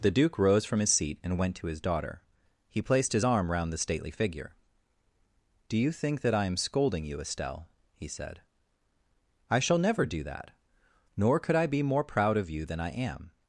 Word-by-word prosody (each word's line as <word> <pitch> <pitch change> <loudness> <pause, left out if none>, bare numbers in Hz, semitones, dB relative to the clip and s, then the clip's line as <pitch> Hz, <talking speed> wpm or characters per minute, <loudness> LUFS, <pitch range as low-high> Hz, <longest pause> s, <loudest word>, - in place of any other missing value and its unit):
The 100 - +4
duke 145 +2 +3
rose 100 +2 +5
from 110 - -1
his 105 0 +5
seat 75 -1 +2
and 90 +1 -3
went 95 0 -1
to 90 - -8
his 80 -1 -6
daughter. 80 -4 -4 0.4
He 110 - -3
placed 130 +2 +2
his 110 +1 +3
arm 110 -9 +2
round 85 -1 -2
the - - -6
stately - - -3
figure. - - -4 1.1
"Do - - -4
you 130 +8 +2
think 150 -4 -3
that 120 -2 +2
I 105 -2 +2
am 90 -1 -3
scolding 130 - 0
you, 75 -1 -8
Estelle?" 80 +2 -7 0.3
he - - -12
said. - - -10 1.1
"I 115 +2 +4
shall 170 +6 +4
never 210 +6 +2
do 80 -4 -6
that. 70 -1 -11 0.7
Nor 115 +10 +4
could 165 0 0
I 165 +1 +4
be 145 -2 0
more 140 +1 +1
proud 105 -3 +2
of 95 -6 -2
you 80 0 -6
than 80 +1 -7
I 85 +1 -4
am. 110 -9 -7
105 Hz, 205 wpm, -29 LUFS, 85-130 Hz, 1.1 s, rose